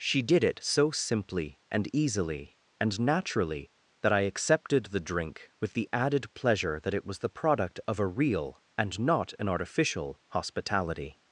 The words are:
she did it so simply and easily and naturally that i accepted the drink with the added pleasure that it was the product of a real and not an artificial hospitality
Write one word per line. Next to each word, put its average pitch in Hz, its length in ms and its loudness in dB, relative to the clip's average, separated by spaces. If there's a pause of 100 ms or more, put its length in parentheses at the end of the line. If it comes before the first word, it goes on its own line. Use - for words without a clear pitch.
she 135 200 2
did 131 200 4
it - 180 2
so 151 300 2
simply 95 680 -2 (100)
and 104 240 -2
easily 95 640 -2 (220)
and 107 220 0
naturally 117 680 0 (340)
that 107 100 4
i 101 80 4
accepted 123 640 2
the 98 140 -2
drink 85 500 -4 (100)
with - 140 -4
the 113 180 -4
added 135 440 0
pleasure 92 480 0
that 95 100 0
it 98 100 -2
was 95 140 -8
the - 120 -4
product 123 580 0
of 104 120 -2
a 104 60 2
real 92 560 0 (160)
and 98 220 -2
not 131 400 2
an 104 100 0
artificial 87 760 -2
hospitality 85 920 -4 (120)